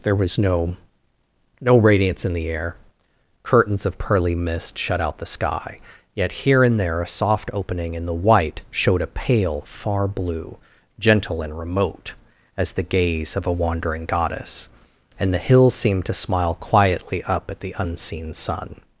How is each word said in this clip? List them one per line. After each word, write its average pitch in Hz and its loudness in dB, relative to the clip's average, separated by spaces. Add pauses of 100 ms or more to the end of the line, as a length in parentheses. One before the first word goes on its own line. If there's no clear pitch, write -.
There 104 2
was 98 0
no 90 0 (840)
no 123 6
radiance 101 4
in 92 -2
the 82 -4
air; 82 -6 (680)
curtains 104 2
of 92 -4
pearly 90 0
mist 85 -4
shut 87 -2
out 78 -4
the - -8
sky; 80 -4 (380)
yet 90 -2 (120)
here 135 6
and 117 4
there 85 0
a - -4
soft - -2
opening 87 -6
in 82 -6
the 85 -4
white 95 4
showed 90 0
a 80 -4
pale, 90 -2
far 101 -4
blue, 90 -6 (400)
gentle 98 2
and 76 -8
remote 85 -4 (440)
as - 0
the - -4
gaze 85 0
of 85 -4
a 87 0
wandering 82 -2
goddess, - -2 (500)
and 95 0
the 87 -4
hills 127 6
seemed 95 0
to 101 -2
smile 87 0
quietly 95 2
up 87 -4
at 82 -10
the 92 -10
unseen 80 -2
sun. 87 -2 (240)